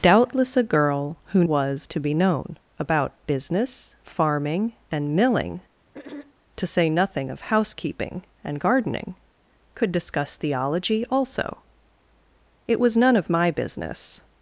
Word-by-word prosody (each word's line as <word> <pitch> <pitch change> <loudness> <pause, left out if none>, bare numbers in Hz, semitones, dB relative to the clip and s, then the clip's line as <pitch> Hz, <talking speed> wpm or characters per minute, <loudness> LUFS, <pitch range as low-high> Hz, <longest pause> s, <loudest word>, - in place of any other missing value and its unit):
Doubtless 250 +7 +5
a 250 - +6
girl 145 -4 +1
who 190 -3 +4
was 140 -3 0
to 165 - -4
be 150 0 -1
known 175 -2 +1 0.2
about 150 -5 -1
business, 175 - -3
farming, 160 +8 -1
and 150 0 -2
milling, 220 -5 +2 0.9
to - - -3
say 175 -2 +2
nothing 175 -4 0
of - - -10
housekeeping 215 -3 -2 0.2
and 145 0 -6
gardening, 225 - 0 0.6
could 230 -6 0
discuss 160 -5 -2
theology 160 - -1
also. 265 0 -1 1.0
It 230 - +2
was 240 -2 +4
none 250 +1 +7
of 195 -7 +1
my 170 0 +3
business. - - -7
175 Hz, 125 wpm, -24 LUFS, 150-225 Hz, 1.0 s, none